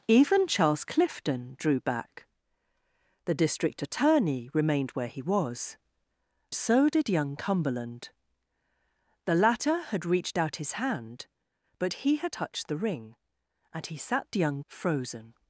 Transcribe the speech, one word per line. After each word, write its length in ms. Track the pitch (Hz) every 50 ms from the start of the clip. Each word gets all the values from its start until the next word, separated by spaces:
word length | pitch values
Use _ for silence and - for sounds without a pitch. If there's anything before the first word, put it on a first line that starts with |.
| _
Even 400 | - 226 247 285 - 392 392 392
Charles 360 | 339 - - 175 151 151 151 -
Clifton 720 | - - 302 349 - - - _ 160 135 123 123 127 135
drew 220 | _ - 156 139 127
back. 460 | _ 131 123 117 - _ _ - - _ _ _ _ _ _ _ _ _ _ _ _ _ _ _ _ _ _ _ _
The 100 | - 156
district 460 | 135 165 151 - - - 156 - -
attorney 680 | 143 - - - 269 302 320 294 208 160 135 127 117 127 -
remained 380 | 156 151 156 147 143 135 127
where 160 | - 135 123
he 140 | 117 - 135
was, 560 | 123 160 202 202 160 120 120 - - - - _ _ _ _ _ _ _ _ _ _ _ _ _ _ _ -
so 340 | - - - 226 262 285 302
did 200 | - 311 302 -
young 260 | 190 156 147 143 139
Cumberland. 760 | - - - 196 185 151 143 123 123 120 117 120 120 - - _ _ _ _ _ _ _ _ _ _ _ _ _ _ _ _ _ _ _ _ _ _ _
The 100 | - 170
latter 480 | 170 202 226 240 - - 285 320 349
had 220 | 339 - - 180 160
reached 320 | 170 180 180 160 - -
out 200 | 190 165 156 -
his 160 | - 151 -
hand, 540 | - - 233 269 220 131 113 110 120 127 - _ _ _ _ _ _ _ _ _ _ _
but 260 | 180 185 - - -
he 120 | 277 294
had 180 | 294 - 339
touched 360 | - - 165 - - - -
the 80 | - 147
ring, 400 | 151 208 220 175 120 110 110 117 _ _ _ _ _ _ _ _ _ _ _ -
and 120 | 165 -
he 120 | - 165
sat 300 | 139 - - 240 277 - _ -
young, 260 | 202 165 151 143 139 143
frozen. 680 | _ - - - 180 156 139 123 - - 113 110 113 113 _ _